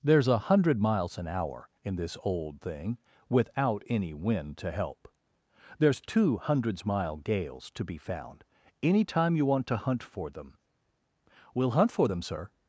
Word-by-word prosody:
There's 150 -3 +7
a 125 -2 +6
hundred 165 - +4
miles 100 -5 +1
an 85 - -6
hour 80 -8 -5
in 95 -2 -4
this 85 -1 -5
old 80 -7 -4
thing 105 - -6 0.3
without 125 -2 +2
any 100 -9 -1
wind 75 -2 -3
to - - -5
help. - - -6 0.7
There's 150 -4 +5
two 220 -6 +3
hundreds 115 - 0
mile 100 -7 -1
gales 85 -6 -4
to - - -5
be - - -9
found, - - -9 0.4
any 195 +9 +5
time 165 -3 +2
you 145 -3 +3
want 135 -2 +2
to 120 - +1
hunt 125 +3 -2
for - - -8
them." 70 - -16 1.0
"We'll 125 0 +2
hunt 205 - +5
for - - +3
them, 90 -3 -3
sir." - - -7
110 Hz, 170 wpm, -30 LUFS, 90-140 Hz, 1.0 s, There's